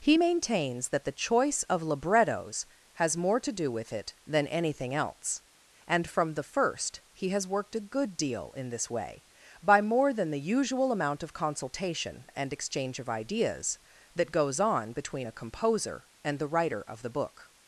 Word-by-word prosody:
He 300 +2 +8
maintains 225 - +2
that 145 - +1
the 140 - -5
choice 255 +5 +4
of 180 -2 0
librettos 160 +9 +3 0.3
has 165 -1 +2
more 195 +8 +3
to 290 - -2
do 165 - -1
with 115 -1 -5
it - - -7
than 150 -1 +2
anything 145 -4 -2
else, 150 - -1 0.5
and 170 0 +3
from 170 -5 +1
the 150 - -2
first 270 - 0
he 190 -1 -3
has 200 -2 0
worked 205 +2 -2
a 210 -3 -5
good 265 -7 -1
deal 135 -8 -2
in 130 -2 -8
this 120 -2 -2
way - - -6 0.4
by 205 +3 +9
more 250 +7 +4
than 190 -9 -1
the 145 +1 -4
usual 260 +2 +3
amount 145 -6 -1
of 150 - -13
consultation 155 0 -4
and 140 0 -4
exchange 135 -3 -3
of 125 - -12
ideas 115 - -1 0.4
that 175 0 +1
goes 150 -2 +2
on 120 - +2
between 135 0 -6
a 110 - -9
composer 210 - -1 0.2
and 145 0 -2
the 155 - -1
writer 165 -8 +1
of 110 +2 -14
the 120 - -6
book. - - -6
165 Hz, 180 wpm, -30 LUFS, 140-210 Hz, 0.5 s, by